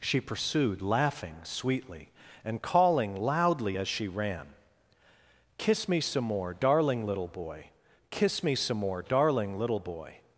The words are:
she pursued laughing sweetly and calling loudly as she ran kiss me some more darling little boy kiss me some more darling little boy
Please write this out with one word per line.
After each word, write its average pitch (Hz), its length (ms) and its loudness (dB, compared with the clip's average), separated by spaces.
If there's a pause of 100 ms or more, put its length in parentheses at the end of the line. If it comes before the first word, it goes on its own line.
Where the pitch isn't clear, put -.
she - 180 0
pursued 110 640 0
laughing 104 600 0
sweetly 117 640 -4 (340)
and 110 180 -4
calling 160 540 4
loudly 131 640 2
as 95 140 -2
she - 180 -4
ran 90 460 -4 (1040)
kiss - 320 0
me 180 100 2
some 143 240 -2
more 98 300 -2
darling 131 520 2
little 95 220 -2
boy 80 440 -10 (380)
kiss - 320 0
me 180 140 0
some 117 220 -2
more 95 260 -2
darling 123 560 2
little 113 220 -2
boy 82 400 -10 (160)